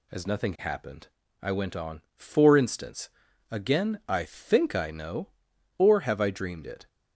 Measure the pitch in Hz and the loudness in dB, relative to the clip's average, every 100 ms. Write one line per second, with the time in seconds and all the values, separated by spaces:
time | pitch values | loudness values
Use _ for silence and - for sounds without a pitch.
0 | _ 95 90 104 107 82 80 73 71 69 | _ -10 -6 -4 -4 -6 -8 -8 -10 -18
1 | - _ _ _ 95 98 95 90 82 80 | -20 _ _ _ -6 -4 -4 -6 -8 -10
2 | _ _ - - 151 147 123 - 117 - | _ _ -2 6 8 8 4 -4 -12 -14
3 | - _ _ _ _ 110 98 147 214 208 | -18 _ _ _ _ -8 -2 -2 -2 -6
4 | - 92 80 - - 247 330 95 80 78 | -6 -6 -6 -14 0 2 2 -2 -4 -8
5 | 78 107 196 _ _ _ _ - 196 208 | -8 -8 -10 _ _ _ _ 2 4 4
6 | - 104 104 95 92 85 67 - - _ | 2 0 0 -2 -8 -8 -12 -14 -18 _
7 | _ | _